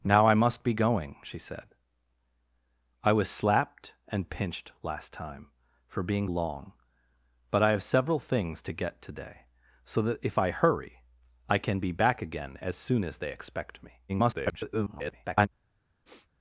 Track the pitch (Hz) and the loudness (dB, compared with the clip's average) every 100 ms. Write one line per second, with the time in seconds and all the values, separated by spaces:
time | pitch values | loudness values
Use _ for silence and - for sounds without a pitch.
0 | 98 104 110 107 120 - 123 110 110 110 | 6 6 8 6 4 2 -2 2 2 2
1 | 71 67 - 87 - - - _ _ _ | -2 -12 -14 -14 -12 -12 -14 _ _ _
2 | _ _ _ _ _ _ _ _ _ _ | _ _ _ _ _ _ _ _ _ _
3 | 107 107 95 - 104 107 147 - - _ | 2 2 2 0 4 4 2 -8 -20 _
4 | - 104 90 - 95 - - _ 82 78 | -6 -4 -4 -4 -6 -6 -14 _ -8 -8
5 | - - 76 69 73 _ _ _ _ - | -10 -12 -12 -12 -18 _ _ _ _ -6
6 | 90 101 98 87 82 71 82 _ _ _ | -2 0 0 -2 -2 -6 -12 _ _ _
7 | _ _ _ _ _ 104 107 107 - 131 | _ _ _ _ _ 2 4 2 2 0
8 | 131 156 - 117 85 80 - 82 87 - | 2 -4 0 -2 -2 -6 -8 -6 -6 -8
9 | - - - - _ _ _ _ - - | -14 -12 -14 -16 _ _ _ _ -4 -2
10 | 110 117 123 - 92 - 165 92 65 - | 0 -2 -2 2 0 4 2 2 -6 -18
11 | _ _ _ _ - 98 - 98 90 87 | _ _ _ _ 0 0 2 0 -2 2
12 | 113 120 82 78 69 67 92 - - 123 | 2 2 -6 -8 -10 -8 -6 -6 0 0
13 | 87 - 73 67 - - 78 - 82 _ | 0 -4 -8 -8 -10 -10 -10 -14 -20 _
14 | - 98 120 - 65 - - 107 101 71 | -6 2 2 2 -6 -6 -6 -4 -4 -6
15 | 76 - - 95 101 _ _ _ _ _ | -10 -8 -4 0 0 _ _ _ _ _
16 | - - _ _ | -20 -20 _ _